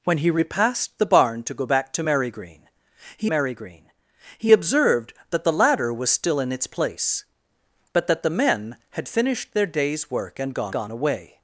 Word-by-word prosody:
When 175 -3 +1
he 170 +3 +3
repassed 205 +9 0
the 215 - +2
barn 115 - +4
to - - -5
go 135 - -4
back 135 0 0
to 165 - -1
Marygreen 125 - -3 0.5
he 220 - -2
Marygreen 125 - -3 0.5
he 225 0 +3
observed 220 - +4 0.2
that 170 -1 -1
the 165 - +3
ladder 120 -6 +3
was 120 +1 -1
still 150 +2 +2
in 130 -1 -3
its 130 0 -2
place, - - -2 0.7
but - - +1
that - - +1
the - - +1
men 110 +3 0
had - - -7
finished 245 +2 -1
their 210 -1 +2
day's 150 -2 -2
work 125 - -6
and 135 -1 -4
gone 100 - -5
gone 110 +2 -5
away. 140 +6 -3
140 Hz, 185 wpm, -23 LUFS, 120-170 Hz, 0.7 s, barn